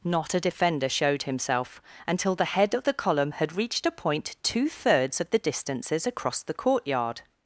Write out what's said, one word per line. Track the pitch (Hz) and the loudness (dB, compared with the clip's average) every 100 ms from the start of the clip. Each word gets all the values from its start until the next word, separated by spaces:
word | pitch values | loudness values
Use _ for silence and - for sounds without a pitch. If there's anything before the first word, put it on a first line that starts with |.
Not | 170 170 156 | 0 -2 0
a | 180 | 0
defender | 175 - 175 151 131 | 0 2 0 2 -2
showed | - 147 143 | 0 0 0
himself, | - 131 - 123 127 - - - - | -2 -4 0 0 -2 -10 -20 -10 -4
until | 175 196 | 0 0
the | 185 | 0
head | 180 190 202 | 0 2 2
of | 247 | 2
the | - | 0
column | - 190 151 143 | 0 0 2 0
had | - 156 | 0 -2
reached | 170 233 - | 0 -2 -2
a | 339 | -2
point | - 165 151 - - | -2 -2 -2 -4 -6
two | - 233 294 | -2 0 -2
thirds | - 254 147 135 - | 0 4 4 4 -2
of | 170 | 0
the | 226 | 0
distances | 156 - - 131 - 156 247 | 0 -4 -4 -4 -2 -2 -2
across | - 160 - | -2 -2 -4
the | - | -6
courtyard. | - 254 269 143 131 117 - - _ | -2 0 0 0 -2 -2 -6 -14 _